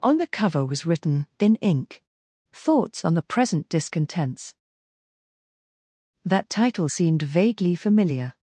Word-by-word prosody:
On 270 +6 +5
the 345 - 0
cover 200 - -1
was 140 +2 -4
written, 150 -4 -1
in 215 +2 +4
ink, 165 -13 -2 0.5
"Thoughts 300 -8 0
on 160 - +2
the 165 - +1
Present 185 - -1
Discontents." 155 -3 -4 1.7
That 190 +3 +1
title 210 -8 +1
seemed 160 +1 +1
vaguely 175 +4 +1
familiar. 165 -10 +1
175 Hz, 120 wpm, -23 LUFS, 150-215 Hz, 1.7 s, On